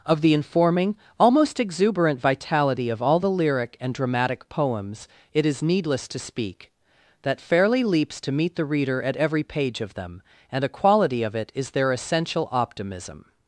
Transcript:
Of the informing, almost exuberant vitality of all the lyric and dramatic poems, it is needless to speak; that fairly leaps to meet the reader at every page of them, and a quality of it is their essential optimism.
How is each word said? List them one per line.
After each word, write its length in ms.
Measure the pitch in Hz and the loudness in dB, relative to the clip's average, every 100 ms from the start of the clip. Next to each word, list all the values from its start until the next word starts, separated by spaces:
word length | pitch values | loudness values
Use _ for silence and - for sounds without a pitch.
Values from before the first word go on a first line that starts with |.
Of 180 | - 160 | 0 2
the 120 | 160 | 4
informing, 640 | 151 139 170 170 175 190 208 _ _ | 2 2 2 2 2 0 -4 _ _
almost 400 | 220 285 302 - | 4 6 2 0
exuberant 600 | 214 160 208 175 165 131 | -4 0 0 2 0 2
vitality 720 | 139 135 - 156 143 127 120 | 0 0 -2 0 2 0 -2
of 140 | 113 | -2
all 160 | 127 170 | 2 2
the 100 | 196 | 2
lyric 480 | 185 156 135 120 - | 0 0 0 -4 -6
and 140 | 127 | -8
dramatic 560 | 123 127 127 127 123 - | -4 -2 0 -2 -4 -8
poems, 580 | - 143 110 98 107 - _ _ | -4 -2 -2 -8 -14 -18 _ _
it 120 | 151 | 0
is 160 | 151 135 | 0 0
needless 460 | 160 185 160 131 - | 0 0 0 -4 -4
to 120 | 127 | -12
speak; 520 | - - 104 - - _ _ _ _ _ | -10 -6 -6 -8 -20 _ _ _ _ _
that 180 | 139 131 | -6 -6
fairly 420 | - 170 202 254 | 0 2 4 2
leaps 380 | 226 165 151 - | 2 2 0 -4
to 100 | - | -4
meet 240 | 139 170 | -2 -2
the 100 | 170 | -2
reader 380 | 143 151 135 131 | -2 0 0 -2
at 140 | 127 131 | -4 -2
every 260 | 151 156 | 0 0
page 380 | - 160 135 113 | -2 -2 -4 -4
of 140 | 104 | -8
them, 280 | - 90 90 _ _ _ | -8 -12 -14 _ _ _
and 140 | 135 | -4
a 60 | 135 | -4
quality 520 | - 196 214 170 123 | 2 4 4 2 0
of 140 | 110 | -2
it 160 | 110 107 | -4 -6
is 180 | - 131 | -6 -4
their 200 | 139 135 | 0 0
essential 560 | 123 - 165 165 170 156 | 0 -2 -2 -2 -4 -2
optimism. 760 | 127 117 - 98 92 85 78 _ _ | -2 -2 -6 -10 -10 -12 -18 _ _